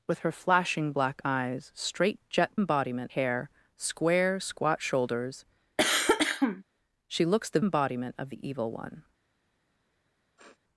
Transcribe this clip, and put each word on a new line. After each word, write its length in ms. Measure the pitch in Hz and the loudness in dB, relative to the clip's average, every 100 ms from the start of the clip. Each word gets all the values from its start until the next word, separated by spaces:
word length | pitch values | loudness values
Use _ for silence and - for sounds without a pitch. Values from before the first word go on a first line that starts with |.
| - | -2
With 120 | 170 | -2
her 120 | 165 | -2
flashing 600 | - - 185 180 - 151 | -2 2 4 4 -2 0
black 300 | 139 131 143 | 2 0 0
eyes, 480 | 139 131 127 131 - | 0 0 0 -4 -10
straight, 440 | - - - 185 - _ | -10 -10 0 0 0 _
jet 260 | - 170 | 0 2
embodiment 560 | - 180 147 131 123 123 | 2 2 2 0 -4 -4
hair, 400 | - 131 123 147 _ _ _ | -2 0 -2 -4 _ _ _
square, 640 | - - 160 180 185 190 | -8 0 2 4 2 0
squat 400 | - - 151 160 | -6 -2 0 0
shoulders, 600 | - 135 123 120 127 - - _ _ - - - - 427 302 - 247 190 - _ _ _ _ | 0 0 0 -2 -4 -10 -20 _ _ 0 2 2 2 2 2 2 0 0 -14 _ _ _ _
she 180 | - 165 | 0 2
looks 240 | 214 - | 2 2
the 100 | 156 | 0
embodiment 560 | 190 160 135 123 123 - | 2 2 0 -2 -6 -8
of 120 | 135 | -10
the 200 | 123 135 | -8 -8
Evil 220 | 131 113 | -6 -6
One. 360 | 107 - 160 _ _ _ _ _ _ _ _ _ _ _ _ _ _ - _ _ | -6 -12 -14 _ _ _ _ _ _ _ _ _ _ _ _ _ _ -20 _ _